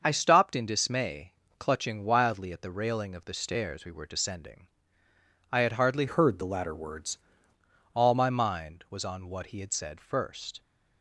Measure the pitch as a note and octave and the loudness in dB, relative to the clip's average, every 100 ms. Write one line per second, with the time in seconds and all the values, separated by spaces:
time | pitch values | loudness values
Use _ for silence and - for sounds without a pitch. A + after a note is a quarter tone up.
0 | D#3 D3 - E3+ G3 C3 A2 G#2+ - B2+ | 0 0 8 8 8 -2 -2 -2 0 -2
1 | A2 C#2+ D2 _ _ _ - C3 - G#2+ | -4 -6 -14 _ _ _ 0 0 0 -4
2 | G2+ A#2+ A#2+ G#2 F#2 E2+ F#2 F2+ A2+ A2+ | 4 4 4 0 -8 -8 -8 -4 -2 -2
3 | G2+ F2+ - F2+ - A#2+ G2 C#2+ - D#2+ | -4 -10 -10 -10 -4 -4 -4 -8 -12 -12
4 | D2+ D#2 - F2+ D2 - F#2 _ _ _ | -8 -4 -4 -6 -14 -20 -20 _ _ _
5 | _ _ _ _ _ B2 A#2+ A2+ B2+ C3 | _ _ _ _ _ 0 2 4 2 2
6 | C3+ - D#3 F#2 F#2 F#2+ F2 D#2+ D#2 D#2 | 0 4 4 4 -4 -4 -4 -6 -8 -8
7 | - - _ _ _ _ _ _ _ A#2+ | -10 -12 _ _ _ _ _ _ _ 4
8 | A#2+ B2 B2+ B2 A2 F2 D#2 E2 - G2 | 4 4 2 2 0 -2 -10 -18 -14 -8
9 | G2 F#2 F2+ F#2 F2 G2+ G2 - D2+ D2+ | -8 -8 -8 -10 -8 -10 -6 -6 -6 -12
10 | - C3+ - - - - _ _ _ _ | -4 -4 -4 -8 -14 -14 _ _ _ _